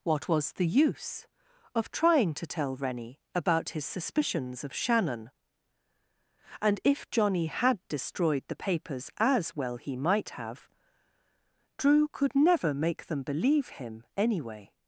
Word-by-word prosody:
What 160 Hz, 0 st, 0 dB
was 155 Hz, -3 st, +1 dB
the 180 Hz, -, 0 dB
use 280 Hz, -, +1 dB, 0.5 s
of 225 Hz, -1 st, -1 dB
trying 310 Hz, -, +4 dB
to 170 Hz, -, -6 dB
tell 145 Hz, -4 st, -3 dB
Rennie 125 Hz, -1 st, -6 dB, 0.2 s
about 170 Hz, -3 st, +1 dB
his 155 Hz, -, -3 dB
suspicions 155 Hz, -, -2 dB
of 140 Hz, -2 st, -8 dB
Shannon? 130 Hz, -, 0 dB, 1.3 s
And 205 Hz, -2 st, +3 dB
if 280 Hz, +1 st, +2 dB
Johnny 200 Hz, -7 st, +2 dB
had 245 Hz, +7 st, +2 dB
destroyed 150 Hz, 0 st, -1 dB
the -, -, -5 dB
papers 160 Hz, -8 st, -4 dB
as 240 Hz, -, +2 dB
well 125 Hz, -3 st, -3 dB
he 130 Hz, +1 st, -7 dB
might 185 Hz, +10 st, +1 dB
have, -, -, -10 dB, 1.1 s
Drew 295 Hz, +2 st, +5 dB
could 280 Hz, -2 st, -1 dB
never 295 Hz, -, +4 dB
make 160 Hz, +4 st, -2 dB
them 145 Hz, -5 st, -3 dB
believe 250 Hz, -, 0 dB
him, 115 Hz, -2 st, -10 dB
anyway. 150 Hz, -, -2 dB
165 Hz, 135 wpm, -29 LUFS, 140-230 Hz, 1.3 s, Drew